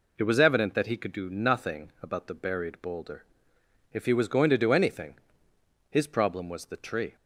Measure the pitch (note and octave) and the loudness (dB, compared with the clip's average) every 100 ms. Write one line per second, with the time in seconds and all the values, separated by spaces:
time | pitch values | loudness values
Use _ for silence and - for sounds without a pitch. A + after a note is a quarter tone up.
0 | _ - G#2+ A#2 D#3 B2+ G#2 G#2+ G2+ A#2 | _ -4 2 6 6 4 0 0 -2 -4
1 | A2 G#2 F#2 F#2+ A#2+ A#2+ - D#2 D#2 _ | -6 -8 -6 -2 0 0 -2 -10 -14 _
2 | E2+ F2+ - E2+ F#2+ F#2 E2+ - F2+ E2+ | -8 -8 -6 -8 -4 -4 -6 -8 -8 -8
3 | D#2+ E2 _ _ _ _ _ _ _ G#2+ | -10 -14 _ _ _ _ _ _ _ -6
4 | B2 A#2+ A2 B2+ D#3 B2+ A2+ D3 G3 - | 0 2 2 2 4 4 4 4 2 -4
5 | D#2 - _ _ _ _ _ _ _ D3+ | -14 -16 _ _ _ _ _ _ _ -2
6 | D3 - G#2 F2+ F2 E2+ - - - A2 | 0 0 0 -2 -8 -10 -12 -14 -8 -6
7 | G#2 _ | -6 _